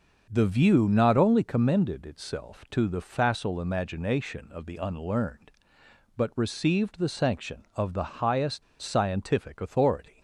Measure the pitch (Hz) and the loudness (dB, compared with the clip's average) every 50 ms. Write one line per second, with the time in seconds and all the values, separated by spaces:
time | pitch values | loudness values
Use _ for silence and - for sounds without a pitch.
0 | _ _ _ _ _ - 104 117 113 95 95 120 160 208 202 131 107 101 104 110 | _ _ _ _ _ -2 2 2 2 4 4 4 6 6 6 6 6 6 6 6
1 | 117 117 113 127 180 214 233 233 - - - 123 117 127 160 208 180 95 80 71 | 6 6 6 6 6 6 4 2 2 0 0 0 2 2 2 2 0 0 -2 -8
2 | - 78 76 - - - - 71 62 60 - - - _ - 127 117 98 87 90 | -10 -16 -16 -14 -10 -10 -8 -10 -10 -12 -20 -20 -20 _ -2 0 0 0 -2 -4
3 | - - - - 123 120 113 - - 104 90 87 85 90 95 92 92 82 - 82 | -6 -6 -2 0 0 0 0 -2 -4 -6 -4 -4 -4 -2 -2 -2 -4 -6 -6 -6
4 | 85 101 123 143 - - - - - - - 85 80 85 - - 90 98 90 78 | -2 -2 -2 -2 -4 -8 -14 -14 -16 -14 -14 -12 -12 -12 -10 -8 -6 -6 -6 -6
5 | 80 87 101 120 113 - - _ _ - _ _ _ _ _ _ _ - _ _ | -4 -2 -2 -2 -2 -2 -6 _ _ -20 _ _ _ _ _ _ _ -20 _ _
6 | _ _ _ - 117 110 _ - 117 104 - - - 156 175 196 220 208 - 170 | _ _ _ -4 -4 -2 _ -2 -2 -2 -2 0 0 2 2 2 0 -2 -4 -4
7 | 175 151 - - 151 131 104 - - - - - - _ _ - 104 95 87 95 | -4 -4 -2 0 0 0 0 -2 -6 -14 -14 -14 -16 _ _ -4 -4 -4 -2 -6
8 | 85 - - - 120 117 123 131 143 147 - - _ _ _ _ - - - 117 | -6 -6 -6 -4 -2 0 0 0 -2 -4 -6 -10 _ _ _ _ -14 -2 0 0
9 | 101 98 92 95 - - 147 120 - - - - 92 - - 127 139 139 95 - | 0 0 -2 -4 -2 0 -2 -2 -2 -8 -12 -10 -12 -4 0 2 2 2 0 -2
10 | - - _ _ | -8 -20 _ _